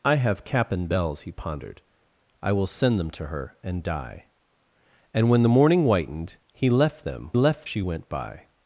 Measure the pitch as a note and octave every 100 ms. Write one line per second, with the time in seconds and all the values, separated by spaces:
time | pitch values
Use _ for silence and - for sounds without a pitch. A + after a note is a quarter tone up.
0 | C#3+ D3 A#2+ G2 - C3 A#2 F2+ F2 F#2
1 | E2 D2 - - E2+ D2+ G#1+ - _ _
2 | _ _ _ _ G2 G2+ F#2+ - C3 G#2+
3 | E2 - C#2+ D2+ C2 _ - F2+ E2+ D#2
4 | A#1+ - _ _ _ _ _ _ _ _
5 | _ A2 A#2 A#2+ A#2 B2 D3 F3+ C#3+ F#2+
6 | D#2 D#2 E2+ - _ _ C3 B2 D3+ -
7 | - B1 C2 A#2+ D3 D3+ - A2 F2+ E2
8 | - C#2+ A1 G#1+ _ _